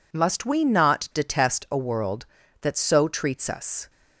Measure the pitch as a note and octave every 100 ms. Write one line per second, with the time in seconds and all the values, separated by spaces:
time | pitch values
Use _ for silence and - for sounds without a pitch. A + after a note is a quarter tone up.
0 | _ D#3+ E3 - A#3 D4+ D4 G3+ D3+ -
1 | - D3+ C#3+ D#3 B2+ - - C#3 B2+ A2+
2 | G2+ A2 - _ _ _ D3+ - - D#3
3 | D#3 - D3 B2+ - - - - - _
4 | _ _